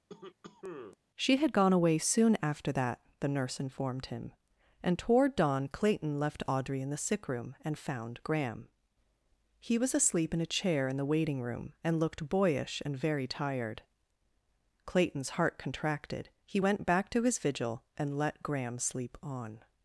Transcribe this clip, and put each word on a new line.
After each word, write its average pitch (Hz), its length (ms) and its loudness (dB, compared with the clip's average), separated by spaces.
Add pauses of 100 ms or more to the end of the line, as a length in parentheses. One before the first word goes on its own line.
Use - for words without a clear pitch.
(1160)
She 262 220 4
had 285 160 2
gone 190 200 6
away 170 240 6
soon 226 440 4
after 151 300 -2
that, 127 300 -2 (180)
the 147 80 0
nurse 139 320 -2
informed 131 480 -4
him. 120 260 -8 (480)
And 180 180 2
toward 262 360 4
dawn 139 340 2
Clayton 156 500 0
left 147 280 -4
Audrey 135 340 0
in 139 80 -6
the 147 80 -4
sick - 300 -4
room 123 340 -6
and 151 160 -4
found 120 460 -6
Graham. 123 440 -2 (920)
He 233 180 0
was 262 160 2
asleep 175 400 2
in 165 80 0
a 165 40 0
chair 143 440 0
in 135 80 -2
the 139 80 0
waiting 151 360 2
room, 120 320 -6 (120)
and 165 140 2
looked 156 280 -2
boyish 165 560 0
and 143 140 -4
very 143 300 0
tired. 127 560 -4 (1000)
Clayton's 156 440 0
heart - 280 0
contracted. - 720 -6 (160)
He - 160 -2
went 190 300 2
back 185 240 2
to 233 120 2
his 247 140 2
vigil, 127 460 -2 (120)
and 143 220 -2
let 151 240 -2
Graham 123 380 -4
sleep - 440 -6
on. 120 380 -10 (240)